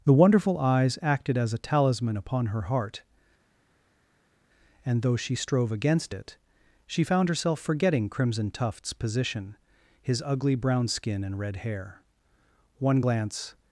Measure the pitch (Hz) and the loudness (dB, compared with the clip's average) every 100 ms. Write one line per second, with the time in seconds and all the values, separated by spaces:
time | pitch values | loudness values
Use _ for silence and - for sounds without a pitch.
0 | - 135 180 208 190 175 131 131 131 - | 8 8 8 6 2 0 2 4 2 0
1 | 156 139 - 123 117 113 - 151 139 120 | -2 -2 0 -2 -2 -4 -2 2 2 2
2 | 120 104 - 131 113 110 98 131 101 - | -2 -4 -4 -2 -2 -4 -2 -4 -4 -10
3 | _ _ _ _ _ _ _ _ _ _ | _ _ _ _ _ _ _ _ _ _
4 | _ _ _ _ _ _ _ _ 135 120 | _ _ _ _ _ _ _ _ -2 0
5 | 123 120 - 123 - 135 117 107 139 160 | 2 0 -2 -6 -2 0 0 0 0 0
6 | - 95 - - _ _ _ _ - - | -2 -12 -12 -20 _ _ _ _ -8 -2
7 | 156 185 185 160 170 156 - 151 185 143 | 0 2 2 0 -2 -2 -2 0 2 2
8 | 104 - 127 113 104 - 120 - - - | -2 -2 -2 0 -4 -4 -6 -6 -12 -8
9 | 117 117 123 107 98 107 _ _ _ _ | -4 -2 -4 -6 -10 -16 _ _ _ _
10 | - 120 143 139 139 131 131 127 117 - | -4 -4 -2 -2 0 0 0 0 0 -2
11 | 117 101 95 98 101 98 117 101 95 90 | -4 -4 -4 -4 -6 -6 -6 -8 -10 -18
12 | _ _ _ _ _ _ _ _ 131 135 | _ _ _ _ _ _ _ _ 2 4
13 | 123 113 107 - - - _ | 4 0 -2 -6 -12 -16 _